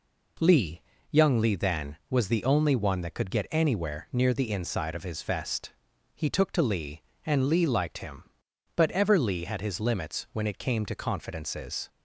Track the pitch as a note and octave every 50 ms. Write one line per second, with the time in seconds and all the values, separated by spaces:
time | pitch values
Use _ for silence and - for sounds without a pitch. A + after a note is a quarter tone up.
0 | _ _ _ _ _ _ _ - E3 F3 F3+ C#3 F#2+ D2+ D#2+ - _ _ _ _
1 | _ _ - D3 D#3 D3 C3 A2+ G#2+ A#2 G#2 E2 - F#2+ E2+ D#2 D2 C#2+ C#2+ _
2 | _ _ B2+ B2+ G#2+ F#2 A#2 G#2+ - C3 C#3+ D3+ D#3 D3+ C#3 A#2 G2+ G2 F#2+ F2+
3 | F2 E2+ - - A2 F#2 - B2 - - - D#3 D#3+ D#3 A#2+ F2+ E2 D2+ D2 D#2
4 | - _ - B2 B2+ B2+ B2 A#2+ C3 A2 G#2+ F#2 F2 - - G2 D#2 E2 D#2+ E2+
5 | F2 F#2 E2 - - - F2+ E2 D#2+ - - - - - _ _ _ _ _ _
6 | _ _ _ _ - C#3+ - - F#3+ - - - D3+ A2+ G#2 E2+ D#2 C#2+ D2+ -
7 | _ _ _ _ _ D#3+ D3 C#3 C3 C#3+ D#3 F3+ E3+ D3+ A#2+ G2 F2 E2 _ -
8 | - D#2 C#2+ C2+ - _ _ _ _ _ _ _ _ _ _ - E3 G#2+ - F#3
9 | G3+ F3 G#3 F3 B2+ G#2 F#2 E2+ D#2+ E2 G#2+ - G2 G#2 F#2 - G#2+ A#2+ A#2 F#2
10 | D#2+ D#2 - - - _ _ A2 G#2 G#2+ G2 _ - C3+ A#2+ A2 G#2+ - - -
11 | - A#2+ G#2 E2+ - - E2 D#2+ D2+ - - D#2 C2+ B1+ - - - - _ _